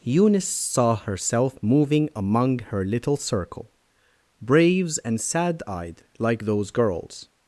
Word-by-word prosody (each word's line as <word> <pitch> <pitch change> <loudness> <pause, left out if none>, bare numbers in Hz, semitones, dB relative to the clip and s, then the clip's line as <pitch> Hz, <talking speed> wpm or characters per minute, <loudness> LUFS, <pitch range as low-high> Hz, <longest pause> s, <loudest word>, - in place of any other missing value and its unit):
Eunice 195 - +3
saw 125 - +1
herself 115 +6 -2
moving 150 +6 +3
among 115 +5 +1
her 100 -2 -3
little 120 +8 -1
circle, 105 -10 -6 0.7
braves 170 +3 +4
and 115 -1 -4
sad 170 +6 -1
eyed 85 -4 -10
like 115 -1 -1
those 105 -2 -2
girls. 115 -3 -3
120 Hz, 120 wpm, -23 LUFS, 105-150 Hz, 0.7 s, braves